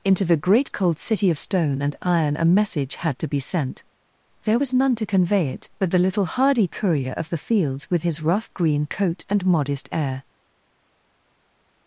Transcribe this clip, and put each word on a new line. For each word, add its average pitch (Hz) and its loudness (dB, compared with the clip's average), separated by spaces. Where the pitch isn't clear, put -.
Into 196 2
the 165 4
great 208 2
cold 175 0
city 202 0
of 160 0
stone 147 0
and 143 -2
iron 160 0
a - 0
message 170 2
had 151 -4
to 151 -2
be 143 -2
sent. 135 -2
There 226 2
was 262 -2
none 262 2
to 214 -4
convey 185 2
it - -8
but 180 0
the 180 2
little 185 0
hardy 247 2
courier 143 -2
of - -6
the 160 -4
fields 147 -2
with 170 0
his 156 -2
rough 180 -2
green 151 0
coat - -4
and 190 0
modest 143 0
air. 135 -4